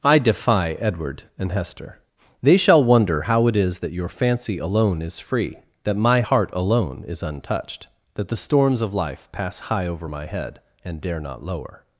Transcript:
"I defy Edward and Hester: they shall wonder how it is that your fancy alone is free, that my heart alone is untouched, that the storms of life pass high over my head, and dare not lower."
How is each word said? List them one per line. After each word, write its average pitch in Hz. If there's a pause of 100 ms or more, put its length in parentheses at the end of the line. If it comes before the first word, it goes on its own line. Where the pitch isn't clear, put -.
"I 147
defy 107
Edward 82 (140)
and 92
Hester: - (420)
they 151
shall 165
wonder 107
how 117
it 110
is 92
that 78
your 87
fancy 120
alone 92
is 82
free, 113 (260)
that 104
my 120
heart 117
alone 92
is 85
untouched, - (260)
that 101
the 113
storms 135
of 104
life 78
pass 92
high 95
over 82
my 73
head, 71 (240)
and 85
dare 85
not 67
lower." 80 (140)